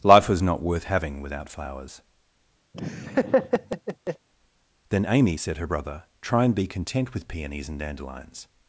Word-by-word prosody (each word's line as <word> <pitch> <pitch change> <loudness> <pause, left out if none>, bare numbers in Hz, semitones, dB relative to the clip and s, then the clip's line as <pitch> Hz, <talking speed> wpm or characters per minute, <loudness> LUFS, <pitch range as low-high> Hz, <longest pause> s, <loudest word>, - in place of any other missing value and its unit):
Life 100 +2 +11
was 100 -5 +2
not 85 -4 +1
worth 85 -1 -1
having 80 -7 -1
without 70 0 -8
flowers. 65 -1 -11 2.9
"Then, 100 +1 +2
Amy," 115 - +5
said 80 +1 -4
her 85 +1 -5
brother, 75 +3 -5
"try 120 -1 +3
and 120 -3 +4
be 95 -1 +1
content 125 +9 -3
with - - -7
peonies 75 -3 -8
and 75 - -8
dandelions." 65 -4 -10
80 Hz, 140 wpm, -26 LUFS, 70-100 Hz, 2.9 s, Life